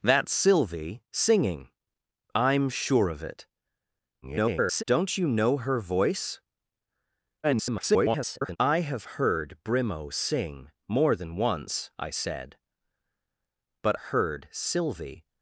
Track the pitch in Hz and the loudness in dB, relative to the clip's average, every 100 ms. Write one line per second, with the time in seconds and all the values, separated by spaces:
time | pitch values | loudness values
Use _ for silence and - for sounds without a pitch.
0 | 113 139 135 - 190 185 101 82 80 113 | 4 2 2 2 4 4 2 -2 -6 -10
1 | _ - - 220 110 76 64 _ _ _ | _ -2 4 4 4 -2 -12 _ _ _
2 | _ _ _ 110 127 139 139 - - 127 | _ _ _ 0 2 2 0 -2 2 4
3 | 92 76 78 - - _ _ _ _ _ | 4 0 -8 -12 -20 _ _ _ _ _
4 | _ _ 65 71 113 87 98 - - 127 | _ _ -6 0 0 2 0 -2 2 2
5 | 185 - 170 110 110 139 123 131 90 92 | 2 0 2 4 2 2 0 -2 0 2
6 | 113 190 - - _ _ _ _ _ _ | 2 0 -8 -12 _ _ _ _ _ _
7 | _ _ _ _ 151 123 - 107 - 202 | _ _ _ _ 0 0 0 -4 2 2
8 | - 156 127 - - 90 131 165 151 127 | 4 0 -4 -6 -8 0 2 2 0 -6
9 | - - 131 82 73 - - 123 120 80 | -8 0 0 0 -4 -10 -2 0 0 -4
10 | 73 - - 147 85 69 67 _ - 113 | -6 -6 -2 -2 -4 -8 -16 _ -4 2
11 | 156 98 82 85 117 82 - - - - | 2 2 -2 -2 0 0 -4 -8 -8 -10
12 | 80 - 90 73 65 - _ _ _ _ | -8 -6 -6 -6 -10 -18 _ _ _ _
13 | _ _ _ _ _ _ _ _ 107 - | _ _ _ _ _ _ _ _ -2 -2
14 | - 131 87 73 - - - 175 160 85 | -2 0 0 -4 -12 -10 -4 -2 -2 -4
15 | 73 69 _ _ | -10 -12 _ _